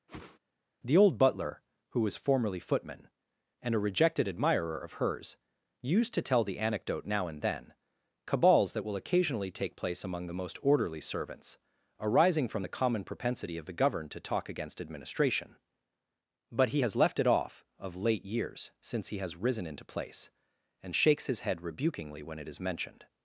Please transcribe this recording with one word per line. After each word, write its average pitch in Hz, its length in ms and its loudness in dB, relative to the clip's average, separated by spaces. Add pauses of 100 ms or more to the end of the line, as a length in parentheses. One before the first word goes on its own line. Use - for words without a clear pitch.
(840)
The 131 120 4
old 190 200 8
butler, 92 460 2 (280)
who 123 100 2
was 104 160 2
formerly 113 420 0
footman, 90 480 -4 (540)
and 117 120 -2
a 104 120 2
rejected 123 420 2
admirer 90 560 0
of 85 120 -14
hers, - 440 -4 (460)
used 170 320 0
to 165 80 0
tell 123 200 2
the 95 140 -2
anecdote 98 480 -2
now 101 220 0
and 78 160 -6
then, 76 320 -4 (500)
cabals 131 480 4
that 107 100 -4
will 104 120 -4
occasionally 107 560 0
take - 240 -4
place 90 280 -4
among 90 220 -4
the 85 80 -6
most 92 300 -6
orderly 104 380 2
servants, - 580 -6 (400)
arising 139 480 4
from 104 160 -4
the 95 80 -4
common 120 340 0
propensity 101 540 -4
of 80 100 -8
the 90 60 -10
governed 85 400 0
to - 80 -10
talk - 280 -4
against 82 320 -8
administration; 80 760 -4 (920)
but 123 200 2
he 139 140 2
has 113 140 2
left 139 240 4
it 127 80 2
off, 104 380 2 (140)
of 92 180 -8
late 107 300 0
years, 98 440 -4 (120)
since - 260 -4
he 107 80 -4
has 95 180 -6
risen 104 320 -2
into 76 180 -10
place, - 460 -6 (520)
and 92 120 -8
shakes - 300 4
his 120 160 -2
head 90 220 -2
rebukingly 80 600 -4
when 78 160 -8
it 76 120 -8
is 71 100 -10
mentioned. 90 460 -4 (180)